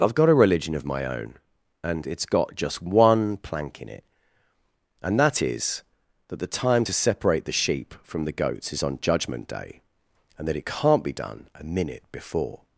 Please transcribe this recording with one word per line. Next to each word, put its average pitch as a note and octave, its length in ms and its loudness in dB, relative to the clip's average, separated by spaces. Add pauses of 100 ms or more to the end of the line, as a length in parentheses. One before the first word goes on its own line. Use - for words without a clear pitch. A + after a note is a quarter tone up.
I've A2 140 2
got D#3 140 6
a E3 40 6
religion F2+ 400 4
of D2+ 100 -4
my C2+ 220 -4
own, A#1+ 300 -6 (480)
and E2 240 -4
it's - 180 -6
got - 300 0
just - 260 -6
one G#2+ 560 6
plank D2+ 440 -8
in A1+ 60 -12
it, G#1+ 160 -14 (960)
and G2+ 180 0
that D3 220 4
is - 420 -4 (460)
that - 100 -10
the F2+ 80 -4
time A#2+ 380 2
to G2 100 -4
separate G2 520 2
the - 60 -6
sheep - 420 -2 (100)
from D#2+ 220 -6
the D2+ 60 -4
goats B1+ 400 -4
is - 120 -4
on C#2 180 -2
Judgment C2 460 -2
Day, G1+ 340 -12 (560)
and D#2 100 -6
that D#2 80 0
it D2+ 100 -6
can't - 380 2
be C#2+ 100 -6
done G#1+ 420 -10
a - 80 -16
minute D#2+ 480 -4
before." - 500 -6 (160)